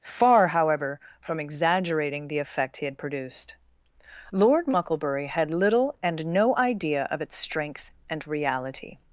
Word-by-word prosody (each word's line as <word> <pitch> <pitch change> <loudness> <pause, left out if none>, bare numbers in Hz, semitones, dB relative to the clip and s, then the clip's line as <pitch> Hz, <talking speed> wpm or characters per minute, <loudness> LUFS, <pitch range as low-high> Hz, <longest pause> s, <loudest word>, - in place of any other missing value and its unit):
Far, 240 -5 +6
however, 150 -4 +1 0.2
from 165 -1 -6
exaggerating 150 -1 0
the 150 0 -3
effect 135 -2 -3
he - - -6
had 135 -1 -6
produced, 140 -3 -6 0.8
Lord 255 - +4
Mucklebury 155 - -1
had 160 +2 -1
little 230 - +2
and 165 -2 -2
no 205 +9 +3
idea 190 - +1
of 155 - -3
its 155 - -5
strength 150 -2 -2 0.2
and 160 -3 -5
reality. 135 -3 -4
155 Hz, 140 wpm, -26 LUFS, 145-185 Hz, 0.8 s, Far